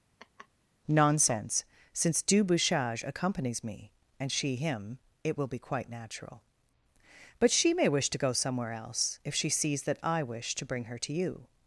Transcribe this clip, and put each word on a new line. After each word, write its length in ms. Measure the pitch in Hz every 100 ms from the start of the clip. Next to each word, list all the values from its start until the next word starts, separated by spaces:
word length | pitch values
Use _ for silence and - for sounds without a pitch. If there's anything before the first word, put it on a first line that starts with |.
| _ _ - _ - _ _ _ -
"Nonsense; 760 | 151 147 151 - 113 104 - - _ _
since 260 | - 175 -
Du 240 | - 202
Bouchage 580 | 190 170 - 165 123 113
accompanies 600 | - - 185 196 127 117
me, 300 | 113 95 104 _ _ _
and 120 | 135
she 260 | - 147 123
him, 420 | 156 117 101 123 _ _
it 120 | 156
will 120 | 147 135
be 120 | 123
quite 300 | - 131 113
natural." 540 | 117 113 - - 117 _ _ _ _ _ _ _ - - _
"But 120 | 240
she 220 | - 339
may 160 | 339 240
wish 220 | 143 -
to 80 | 131
go 140 | 135
somewhere 400 | 120 139 127 113
else, 460 | 113 117 117 - -
if 100 | -
she 160 | - 160
sees 340 | - 156 139
that 180 | - 139
I 220 | 165 165
wish 300 | 131 113 -
to 100 | -
bring 220 | 139 123 117
her 120 | 120
to 140 | -
you." 340 | 151 175 - 123 _